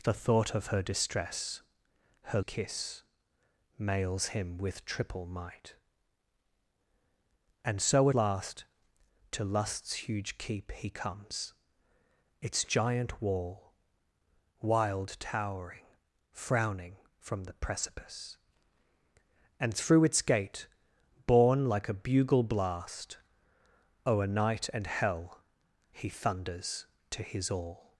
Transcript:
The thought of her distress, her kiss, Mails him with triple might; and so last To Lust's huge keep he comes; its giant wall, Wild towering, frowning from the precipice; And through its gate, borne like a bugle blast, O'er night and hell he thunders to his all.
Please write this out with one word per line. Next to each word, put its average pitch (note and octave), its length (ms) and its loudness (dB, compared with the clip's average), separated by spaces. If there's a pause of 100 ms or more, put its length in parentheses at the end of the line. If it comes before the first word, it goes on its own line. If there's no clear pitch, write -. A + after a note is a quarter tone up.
The A2+ 100 2
thought A2 420 2
of G#2 120 -2
her G2+ 140 0
distress, - 800 -4 (600)
her - 180 0
kiss, - 640 -6 (760)
Mails F#2+ 500 -2
him F2 300 -4
with F#2+ 260 -6
triple - 420 -6
might; F2 500 -12 (1900)
and G#2 160 -2
so C#3 360 6
last G2+ 500 0 (680)
To A2 120 -4
Lust's G2+ 500 -2 (140)
huge G#2 320 -4
keep - 320 -6
he - 180 -6
comes; - 640 -8 (880)
its - 220 -2
giant A#2+ 580 0
wall, F#2+ 500 -4 (920)
Wild G#2+ 560 0
towering, G2 680 -6 (460)
frowning G2+ 640 -2 (240)
from G2 240 -6
the F2+ 100 -10
precipice; - 840 -8 (1200)
And A#2 160 0
through D#3+ 300 6
its - 180 2
gate, G#2+ 440 0 (600)
borne B2 420 8
like G#2 180 0
a G2+ 120 -4
bugle C3 420 4
blast, F#2+ 760 -4 (880)
O'er G2+ 180 4
night G#2+ 480 0
and G2+ 140 -4
hell F2+ 560 -2 (480)
he - 180 -8
thunders F#2 760 -4 (240)
to - 100 -8
his F#2+ 300 -4
all. E2+ 480 -6